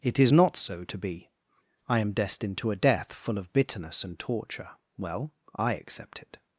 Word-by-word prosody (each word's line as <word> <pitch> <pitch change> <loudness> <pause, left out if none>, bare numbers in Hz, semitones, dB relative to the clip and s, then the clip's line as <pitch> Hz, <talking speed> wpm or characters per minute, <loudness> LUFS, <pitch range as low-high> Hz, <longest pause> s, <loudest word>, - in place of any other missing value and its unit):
It 125 -1 -1
is 135 0 +8
not 175 +4 +7
so 85 +1 -3
to 100 - -8
be; 90 -3 -7 0.6
I 120 -2 +3
am 105 -2 -1
destined 100 -1 -1
to 110 - -1
a - - -2
death 95 - +3
full 115 -3 -5
of 90 -2 -9
bitterness 95 -12 0
and 90 -4 -10
torture. - - -6 0.3
Well, 150 +4 -6 0.2
I - - +1
accept - - -4
it." - - -20
105 Hz, 190 wpm, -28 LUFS, 90-125 Hz, 0.6 s, is